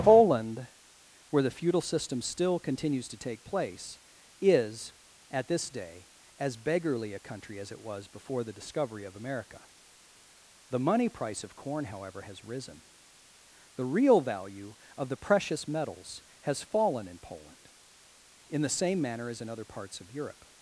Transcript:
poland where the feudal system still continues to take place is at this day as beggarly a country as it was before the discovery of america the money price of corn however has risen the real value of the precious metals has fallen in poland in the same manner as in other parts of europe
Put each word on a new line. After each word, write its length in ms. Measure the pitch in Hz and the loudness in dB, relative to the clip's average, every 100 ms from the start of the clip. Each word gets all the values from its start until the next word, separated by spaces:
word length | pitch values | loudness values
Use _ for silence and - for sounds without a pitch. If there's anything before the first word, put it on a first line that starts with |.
poland 600 | 202 226 214 123 110 113 123 - - - - - - | 12 12 10 6 0 -8 -12 -18 -20 -20 -20 -20 0
where 140 | 147 | 2
the 80 | 131 | 2
feudal 300 | - 170 175 | 0 2 2
system 420 | - 160 - 127 | 0 -4 -2 -4
still 360 | - - 180 175 | -4 -2 0 0
continues 480 | - 131 156 135 117 | -2 -2 -2 -2 -4
to 100 | 107 | -10
take 260 | 127 110 | -10 -10
place 560 | - 196 127 90 - - - - - - | -6 -4 -4 -8 -16 -16 -20 -20 -20 2
is 540 | 196 156 107 113 - - - - - | 6 6 4 -6 -14 -16 -20 -20 -6
at 200 | 131 - | -6 -2
this 240 | 170 - | -2 -2
day 360 | 123 87 85 - - - - | -10 -12 -14 -20 -20 -20 -6
as 180 | 143 113 | -6 -4
beggarly 580 | 117 175 165 120 107 | -2 0 0 -2 -4
a 60 | 98 | -10
country 380 | - 107 - 101 | -12 -14 -12 -12
as 140 | 101 | -10
it 80 | 110 | -12
was 260 | 110 101 98 | -10 -10 -12
before 380 | 131 - 131 | -16 -6 -4
the 80 | 110 | -4
discovery 520 | 101 - 156 135 110 | -8 -8 -4 -4 -6
of 120 | 98 95 | -12 -10
america 480 | 123 131 - - - - - - - - - - - - - | -8 -8 -8 -18 -20 -20 -20 -20 -20 -20 -20 -20 -20 -20 -6
the 80 | 127 | -2
money 300 | 139 226 240 | 2 2 0
price 340 | - 113 104 | -2 -8 -8
of 140 | 101 - | -12 -12
corn 300 | 135 151 127 | -8 -6 -6
however 360 | 98 95 95 | -10 -12 -12
has 220 | 98 95 | -14 -16
risen 400 | 104 127 123 80 - - - - - - - - - | -10 -10 -10 -18 -20 -20 -20 -20 -20 -20 -20 -20 -16
the 120 | - 127 | -6 0
real 340 | 170 277 214 | 4 8 8
value 560 | 127 101 98 98 101 104 - - | 6 -4 -8 -12 -14 -16 -18 -8
of 140 | 131 | -6
the 60 | 131 | -6
precious 500 | - 202 - 160 - | 4 4 4 -6 -4
metals 560 | 156 127 87 - - - - | -4 -4 -8 -16 -18 -20 -8
has 200 | - 139 | -4 -4
fallen 460 | - 214 220 127 95 | 0 2 2 0 -6
in 100 | 87 | -14
poland 500 | - 85 76 82 - - - - - - - - - | -14 -16 -16 -20 -20 -20 -20 -20 -20 -20 -20 -20 -6
in 120 | 156 | -2
the 80 | 143 | 0
same 320 | - 180 190 | 0 0 0
manner 280 | 131 117 120 | -2 -4 -8
as 120 | 117 | -8
in 80 | 113 | -8
other 160 | 113 107 | -10 -10
parts 340 | - 98 - | -12 -12 -12
of 120 | 95 | -12
europe 360 | 135 131 - - - | -10 -10 -12 -20 -20